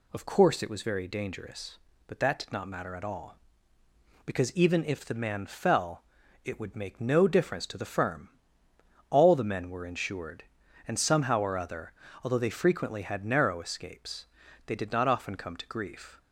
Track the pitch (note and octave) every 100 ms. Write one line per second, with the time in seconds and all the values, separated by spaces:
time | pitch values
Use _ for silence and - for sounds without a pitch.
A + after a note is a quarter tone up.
0 | _ - - - F3+ - G#2+ G#2 A2+ G2
1 | F#2 G#2 G2+ - - - - - _ _
2 | - - B2+ D3 - G#2+ F#2+ F#2 F#2 F2+
3 | G#2 F#2+ - - - _ _ _ _ _
4 | _ _ - - B2 F3+ F3 E3+ D3+ C3+
5 | - A#2 A2+ G#2 F#2+ - F#3 C3+ F2 E2+
6 | _ _ _ _ - A#2+ G#2+ G#2+ F#2+ -
7 | A#2 D3+ F#3+ F3+ - F#2 - G2 A2+ -
8 | A#2+ D#2 - _ _ _ _ _ _ _
9 | _ C#3 F3 D3+ G#2 F#2+ F2+ F2+ F2 F2
10 | - G2 D#2+ F2 - _ _ - - A2+
11 | - D#3 C3 A2+ G2+ F#2 F2 E2+ E2+ _
12 | - - B2 B2 A#2 - F3 F3+ A2 G#2+
13 | F#2+ G2+ G2+ C3+ A#2+ F2 - - E2 -
14 | - - - _ - - - A2+ G#2 A#2
15 | C3 A#2+ - F#2+ F2+ E2+ - A2+ F#2+ -
16 | - - _